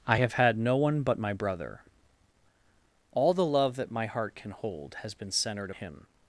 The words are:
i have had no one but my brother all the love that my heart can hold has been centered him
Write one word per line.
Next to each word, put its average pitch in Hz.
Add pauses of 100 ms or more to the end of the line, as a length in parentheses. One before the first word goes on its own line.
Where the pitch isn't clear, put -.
i 117
have 120
had 120
no 120
one 147
but 127
my 104
brother 90 (1300)
all 143
the 180
love 139
that -
my 113
heart 110
can -
hold 82
has 110
been 98
centered 101
him 80 (200)